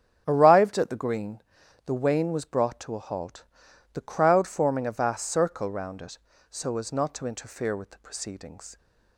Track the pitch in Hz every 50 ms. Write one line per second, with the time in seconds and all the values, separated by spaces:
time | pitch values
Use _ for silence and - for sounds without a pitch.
0 | _ _ _ _ _ - 147 143 151 156 170 190 208 202 - 190 165 - - 110
1 | - 120 117 110 104 104 110 113 _ _ _ _ _ _ _ _ _ - 131 127
2 | 131 143 147 156 165 170 165 156 139 _ - 131 117 120 123 _ - - 113 107
3 | - - 107 92 85 87 _ - _ _ _ _ _ _ _ _ _ _ _ 143
4 | _ - - - 160 160 175 190 185 - - - 156 143 135 135 123 120 113 -
5 | 123 117 117 - - - - 160 170 170 - - 107 98 101 101 95 92 95 95
6 | 87 90 - _ _ _ _ _ _ _ - - - 135 117 113 110 - 135 135
7 | 143 151 - - 139 123 113 - - 113 - - 123 110 104 98 98 _ - _
8 | _ - - - - 110 95 95 - 80 80 95 - - - _ _ _ _ _
9 | _ _ _